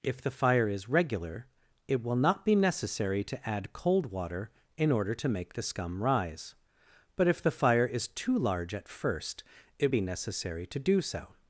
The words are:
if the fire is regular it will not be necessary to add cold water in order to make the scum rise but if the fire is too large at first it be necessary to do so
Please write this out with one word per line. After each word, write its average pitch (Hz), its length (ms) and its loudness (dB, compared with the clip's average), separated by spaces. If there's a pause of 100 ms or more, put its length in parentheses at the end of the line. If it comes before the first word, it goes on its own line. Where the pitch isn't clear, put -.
if 131 180 -4
the 131 100 -2
fire 123 360 4
is 101 220 -4
regular 117 560 0 (420)
it 131 160 0
will 120 120 -2
not 151 300 2
be 214 100 6
necessary 104 720 0
to - 240 -8
add 104 240 -4
cold 175 380 0
water 90 380 -4 (280)
in 156 140 2
order 107 220 2
to 143 160 -4
make 92 240 -4
the 117 80 -6
scum 90 400 -6
rise 101 540 -2 (600)
but 180 120 4
if 175 140 2
the - 100 2
fire 120 340 4
is 123 220 -4
too - 300 -2
large 92 360 0
at 101 140 -8
first - 560 -6 (340)
it 139 160 2
be 123 120 2
necessary 90 680 -4
to - 120 -8
do 185 220 4
so - 360 -8 (140)